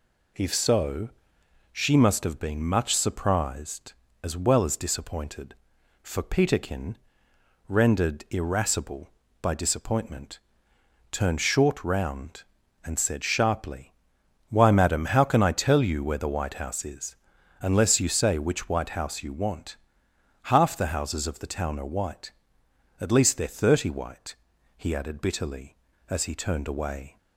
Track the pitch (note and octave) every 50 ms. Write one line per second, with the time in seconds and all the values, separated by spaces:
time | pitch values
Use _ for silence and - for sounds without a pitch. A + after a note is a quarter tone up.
0 | _ _ _ _ _ _ _ - G2 F2+ - - - - A#2 G#2+ D#2+ C#2+ C#2 D#2+
1 | G#2 B2 - _ _ _ _ _ _ _ _ _ _ _ _ - - C#3+ D3 C#3+
2 | B2 G#2 F#2+ - - F2+ D2+ - - D#2 D2+ D2+ D#2+ E2 F#2 A2 B2 - - -
3 | - - - - - G#2 F#2+ F2 D2+ C2+ C2 C#2 D2+ - - - _ - - _
4 | _ _ _ _ - E2+ D#2 F2 F2+ A#2 C3+ B2 F#2+ D2+ - - - - - -
5 | - - - E2 D2+ C#2+ - - C#2 C#2 - _ _ _ _ _ _ _ _ _
6 | _ - - F#2 E2+ - - - F#3 - C3+ F2+ - - D2 C2 C2+ E2+ A2+ _
7 | _ _ _ _ _ _ _ _ _ _ _ _ _ - F#2+ G#2 A2+ A#2 A2 F#2
8 | F2 D#2+ D2+ D2+ - _ - F#2 E2 E2+ F#2 G#2 G#2+ - - - D2+ - C#2+ C#2
9 | D#2 - _ _ _ _ _ _ - F2+ D#2+ - - - - D#2 _ - A2 A2+
10 | - - - C2+ C#2+ - - _ _ _ _ _ _ _ _ _ _ _ _ _
11 | _ _ - - G#2 F2+ E2 D#2 - - - C3+ C#3 D3 - - - E2+ F#2 G2
12 | F#2+ D2 C#2 C2+ C2+ D2+ _ - - _ _ _ _ _ _ _ - E2 D#2 -
13 | - - D#2 C#2 - - - - A#2 A2 G#2+ - - E2+ C#2 C2 C2+ _ _ _
14 | _ _ _ _ _ _ _ _ _ _ G#2+ G#2+ A2+ A2 G#2 F#2+ F#2 F2 E2 D2+
15 | D#2 - - C3 C#3 C3+ - A#2 G#2 F2+ D#2+ - - C3+ C#3+ D3 C3 F#2+ D#2 C#2+
16 | C#2+ D2 D2+ C#2 D#2 D2 C#2+ D2 C#2+ C#2 - - D2 C2 - - - D2+ C2+ -
17 | - - - _ _ _ _ _ _ _ _ _ - F#2+ F#2+ G2+ A2+ G2+ - -
18 | F#2+ E2+ - - - A2 F2 D2+ D2 E2+ F2+ - - - E2+ E2+ D#2 - - F2
19 | D#2 C#2+ - - - C#2+ C#2 D2+ G2 G#2+ F2 D#2+ - - - _ _ _ _ _
20 | _ _ _ _ _ _ _ _ _ - B2 C#3 E3+ E3 - - F#2+ D2+ E2 D2
21 | D2 - - D#2 C#2+ D#2+ D2 - - - - - F2+ D#2 D2+ C#2+ C#2 C#2 D#2+ G2
22 | G2 D#2+ D2+ _ - - _ _ _ _ _ _ _ _ _ _ _ _ _ _
23 | - F2 A2 C3 B2+ - - - E2 - - - - A2+ D3+ C#3+ - F2 C#2+ C2+
24 | B1+ A#1+ C2 _ _ - - _ _ _ _ _ _ _ _ _ - E2+ D#2+ C#2+
25 | C#2+ - D#2 D2 - F#2+ - - F2+ D2+ C#2 C2+ C#2 C#2+ _ _ _ _ _ _
26 | _ _ F#2+ F2 - - D#2 - - G#2 E2+ D2 C#2 C#2+ C#2+ C#2+ D2 C#2+ C#2 C#2
27 | C2+ C#2 _ _ _ _ _